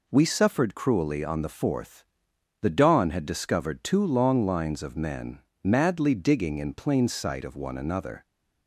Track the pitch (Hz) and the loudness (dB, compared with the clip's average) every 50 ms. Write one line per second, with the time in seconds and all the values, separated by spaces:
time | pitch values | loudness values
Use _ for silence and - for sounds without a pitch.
0 | _ _ - 135 160 - - - - - - - 131 101 - - - 135 120 92 | _ _ 4 4 4 4 2 2 2 2 2 0 -2 -2 -2 -4 0 0 2 2
1 | 80 73 73 73 76 76 80 80 76 76 - - - 104 73 60 - - - - | 0 -2 -2 -4 -4 -4 -2 -4 -4 -4 -6 -4 -2 -2 -2 -4 -6 -12 -18 -20
2 | _ _ _ _ _ _ _ _ _ _ _ _ - 104 80 - 143 160 170 135 | _ _ _ _ _ _ _ _ _ _ _ _ -4 -2 4 6 6 6 6 4
3 | 95 82 76 90 76 80 82 - - - 110 87 80 80 73 65 - - - 196 | 4 2 0 -4 -6 -4 -6 -8 -4 -2 -2 -2 -2 -4 -8 -6 -4 -2 0 0
4 | 208 180 135 123 127 131 131 127 107 95 92 85 80 78 78 - - 69 64 78 | 0 0 0 2 2 2 2 2 2 0 0 -2 -2 -2 -4 -4 -6 -8 -6 -4
5 | 78 78 71 64 60 60 64 - _ _ _ _ - 95 110 131 156 180 180 170 | -4 -4 -4 -6 -8 -10 -12 -14 _ _ _ _ 0 2 2 4 2 0 0 0
6 | 147 147 135 98 82 143 147 120 90 78 76 73 73 73 69 - - 147 143 131 | 0 0 0 2 2 2 2 2 0 -2 -2 -4 -4 -6 -6 -4 -2 0 2 2
7 | 123 113 - - - 92 69 67 64 67 65 69 69 67 65 65 67 78 90 95 | 2 2 0 -4 -6 -6 -6 -6 -8 -10 -10 -8 -8 -8 -6 -6 -4 -4 -4 -4
8 | - 60 55 - _ _ _ _ _ _ _ _ _ | -4 -8 -12 -14 _ _ _ _ _ _ _ _ _